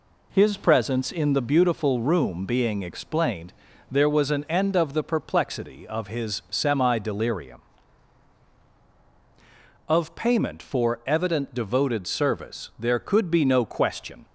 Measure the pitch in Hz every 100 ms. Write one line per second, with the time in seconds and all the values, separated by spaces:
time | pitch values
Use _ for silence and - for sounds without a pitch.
0 | _ _ _ - 208 202 - 143 113 131
1 | 131 170 147 139 120 151 180 151 143 123
2 | 117 175 117 87 95 127 120 104 90 -
3 | - 156 156 90 87 - - - - 131
4 | 147 147 139 143 147 170 196 185 156 147
5 | - 160 - 180 - - 78 67 90 110
6 | 104 113 113 104 _ - 147 143 127 117
7 | 101 101 117 98 65 60 _ _ _ _
8 | _ _ _ _ _ _ _ _ _ _
9 | _ _ _ _ - - - _ - 165
10 | 156 - 233 240 110 78 - 131 117 117
11 | - 156 175 156 135 123 104 127 139 113
12 | 90 - 143 95 69 - - - 117 120
13 | - 208 180 165 135 131 117 - 123 -
14 | - 62 117